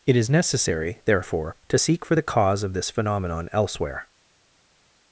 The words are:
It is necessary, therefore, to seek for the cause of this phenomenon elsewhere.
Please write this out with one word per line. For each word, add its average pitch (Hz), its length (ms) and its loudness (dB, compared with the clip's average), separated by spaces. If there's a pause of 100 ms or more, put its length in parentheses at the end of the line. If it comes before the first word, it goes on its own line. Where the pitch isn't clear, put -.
It 131 80 4
is 120 160 2
necessary, 92 720 0
therefore, 85 500 0 (120)
to 127 100 2
seek 156 300 2
for 165 100 0
the 160 100 2
cause 101 400 0
of 95 120 -4
this 90 160 -4
phenomenon 92 600 -2
elsewhere. 82 580 -4 (1040)